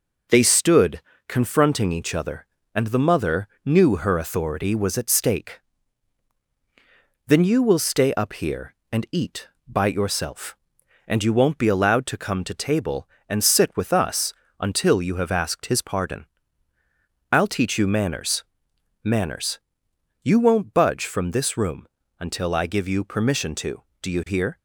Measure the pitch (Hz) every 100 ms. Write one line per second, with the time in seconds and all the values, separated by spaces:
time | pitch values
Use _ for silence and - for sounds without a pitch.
0 | _ _ _ 120 120 - - 160 90 -
1 | _ _ - 123 120 - 151 143 98 85
2 | - 85 76 71 _ _ _ 107 113 123
3 | 147 175 92 82 104 _ 135 165 165 90
4 | 92 85 80 92 80 73 95 110 98 123
5 | - - 131 95 - - _ _ _ _
6 | _ _ _ _ _ _ _ _ _ _
7 | _ _ - 151 180 247 240 165 - -
8 | 135 - 135 - 80 65 67 _ _ 113
9 | - 175 107 - - _ - 104 101 90
10 | 101 - 76 - - - _ _ _ _
11 | - 113 107 113 139 156 110 95 98 117
12 | 131 110 - 95 90 92 - 156 87 69
13 | - _ _ 104 - - 180 - 92 185
14 | - - - - _ _ 101 - 180 107
15 | 90 90 87 92 82 - - 127 - 98
16 | 90 53 - _ _ _ _ _ _ _
17 | _ _ _ 135 202 - 117 - 98 104
18 | 98 71 - - _ _ _ _ _ _
19 | 107 123 87 58 - - _ _ _ _
20 | _ _ 123 220 233 226 190 175 135 67
21 | - - 90 117 139 - 98 71 - _
22 | _ _ 87 - 90 82 85 101 92 95
23 | 101 107 117 139 80 76 82 - _ _
24 | 95 87 85 95 92 -